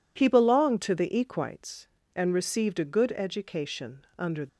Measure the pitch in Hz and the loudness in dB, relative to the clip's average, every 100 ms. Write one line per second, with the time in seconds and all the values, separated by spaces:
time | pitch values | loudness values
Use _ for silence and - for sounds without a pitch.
0 | _ - 262 240 233 254 302 220 - 180 | _ 0 4 6 6 4 4 0 0 -2
1 | 180 226 247 - 131 - - - - _ | 0 -2 -2 -4 -6 -8 -16 -18 -20 _
2 | _ - 180 180 180 226 214 185 147 208 | _ -2 0 0 -2 -2 -2 -2 -2 0
3 | 240 214 190 208 196 165 143 - 120 135 | 0 -2 -6 -6 -6 -6 -6 -8 -10 -14
4 | _ - 175 156 143 | _ -8 -4 -4 -6